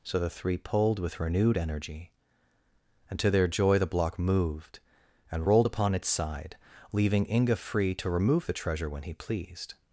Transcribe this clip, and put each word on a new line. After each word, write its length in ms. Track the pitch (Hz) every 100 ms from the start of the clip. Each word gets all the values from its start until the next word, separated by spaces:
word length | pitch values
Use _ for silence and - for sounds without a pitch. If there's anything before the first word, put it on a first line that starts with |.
So 140 | - 92
the 120 | 85
three 280 | - 95 90
pulled 420 | - 107 110 101
with 200 | 85 -
renewed 380 | 82 87 113 107
energy 540 | 82 76 - 78 85 _ _ _ _ _ _ _ _ _ _
and 100 | 82
to 100 | 104
their 180 | 95 90
joy 300 | - 98 98
the 80 |
block 320 | 92 87 82 -
moved 640 | 90 95 85 78 - - _ _ _ _ _
and 180 | 80 85
rolled 220 | 110 110
upon 280 | - 101
its 140 | 92 -
side, 480 | - 78 - 76 - - - -
leaving 380 | 101 104 101 101
Inga 280 | 117 123 110
free 360 | - 107 95 92
to 140 | 95
remove 360 | 87 101 165 -
the 80 |
treasure 360 | - - 80 80
when 140 | 71
he 100 | 78
pleased. 600 | 85 - 107 82 87 - - _